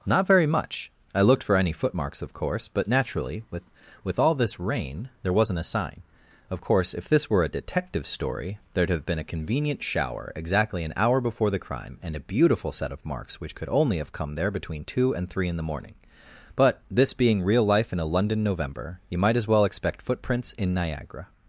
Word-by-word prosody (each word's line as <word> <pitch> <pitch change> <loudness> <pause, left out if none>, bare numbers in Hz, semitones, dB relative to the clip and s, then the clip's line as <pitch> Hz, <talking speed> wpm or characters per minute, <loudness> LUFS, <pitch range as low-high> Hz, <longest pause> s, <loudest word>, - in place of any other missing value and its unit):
"Not 190 0 +3
very 185 -5 +7
much. 155 +1 -2 0.2
I 100 - +3
looked 130 +6 +6
for 100 - +3
any 95 -3 +3
footmarks 85 - -4
of - - -9
course, - - -3
but - - -2
naturally, 120 -2 0
with 85 - -7 0.4
with - - -4
all 160 - +5
this 120 -8 -1
rain, 75 - -4
there 90 - -1
wasn't 105 -4 +3
a - - -4
sign. - - -2 0.5
Of - - -5
course, 90 -1 +2
if 85 - -8
this 150 -1 +4
were 100 -5 +4
a 80 - -3
detective 180 - -3
story, 95 +4 -3 0.2
there'd 90 -2 +2
have 85 -6 -1
been 85 -2 -2
a 80 - -9
convenient 130 - -2
shower - - -2
exactly 95 +3 0
an 80 - -6
hour 120 +5 +3
before 115 -3 0
the 95 - -2
crime - - -10
and 80 - -7
a 75 - -10
beautiful - - +3
set - - -2
of - - -13
marks - - -8
which - - -9
could - - -9
only 135 - +3
have 75 0 -7
come 75 -2 -6
there 85 +7 0
between 85 -6 -7
two 130 +1 +1
and 90 +1 -5
three 90 0 -2
in 85 -1 -3
the 80 -1 -5
morning, 75 -4 -7 0.6
but - - +5
this 130 +3 +5
being 115 -6 +3
real 110 +4 +4
life 105 +2 +3
in 90 - -2
a 80 - -2
London 105 +7 +1
November, 90 -2 -4
you 85 - -3
might 105 +5 +4
as 115 -3 0
well 105 -2 +6
expect - - -2
footprints 125 0 -2
in 95 -5 -2
Niagara. 85 -5 -5
100 Hz, 215 wpm, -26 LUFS, 85-120 Hz, 0.6 s, very